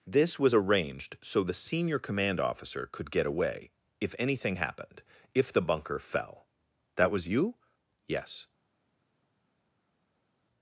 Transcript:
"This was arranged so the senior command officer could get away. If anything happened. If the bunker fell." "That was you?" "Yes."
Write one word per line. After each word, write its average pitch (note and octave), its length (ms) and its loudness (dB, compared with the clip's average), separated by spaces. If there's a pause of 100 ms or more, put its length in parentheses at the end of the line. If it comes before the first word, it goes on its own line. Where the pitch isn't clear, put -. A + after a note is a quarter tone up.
"This C#3+ 340 2
was B2+ 160 6
arranged F#2 640 2
so - 240 2
the F2+ 100 -2
senior E3 460 0
command G2 400 -2
officer C2 480 -4
could - 240 -10
get D#2+ 140 2
away. C#2+ 460 -2 (280)
If - 180 -4
anything B2 380 -2
happened. - 480 -8 (320)
If - 180 2
the G#2 100 4
bunker D#2 360 -2
fell." - 480 -6 (480)
"That F#2 160 4
was F#2 160 -2
you?" C#3+ 300 0 (500)
"Yes." - 400 -6 (2250)